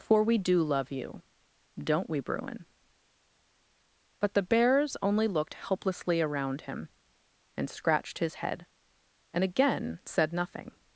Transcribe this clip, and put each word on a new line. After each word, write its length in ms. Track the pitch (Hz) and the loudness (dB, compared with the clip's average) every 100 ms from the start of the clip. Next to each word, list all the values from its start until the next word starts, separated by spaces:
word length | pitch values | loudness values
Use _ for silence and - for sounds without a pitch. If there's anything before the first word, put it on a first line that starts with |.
For 220 | - 214 | 4 4
we 140 | 214 233 | 4 2
do 260 | 180 180 | 4 2
love 280 | 156 139 131 | 2 0 -2
you; 300 | 135 - 170 _ _ _ _ _ - | -6 -8 -12 _ _ _ _ _ -8
don't 300 | 147 156 - | -2 0 0
we, 100 | 147 | -4
Bruin?" 460 | - - - - 170 _ _ _ _ _ _ _ _ _ _ _ _ _ _ _ | -2 -6 -6 -10 -14 _ _ _ _ _ _ _ _ _ _ _ _ _ _ _
But 140 | 202 | 0
the 80 | - | 0
bears 560 | 185 226 240 269 294 - | 2 4 4 4 2 -2
only 260 | 202 208 220 | 0 2 2
looked 260 | 170 151 | 0 -2
helplessly 680 | - - 190 196 180 - 165 | -8 -4 -2 -2 -2 0 2
around 400 | 156 147 135 135 | 2 0 -2 -4
him, 280 | - 135 156 _ _ _ _ _ _ | -6 -8 -10 _ _ _ _ _ _
and 140 | - 139 | -6 -6
scratched 480 | - - 156 - - | -2 0 0 -2 -4
his 180 | 165 | -4
head, 300 | - - - - _ _ _ _ _ _ | -2 -6 -6 -10 _ _ _ _ _ _
and 120 | 180 | -2
again 560 | 185 185 269 147 - 170 | 0 2 2 2 -4 -8
said 300 | - - 156 | -4 0 0
nothing. 380 | 170 180 - - _ _ | 0 -4 -8 -14 _ _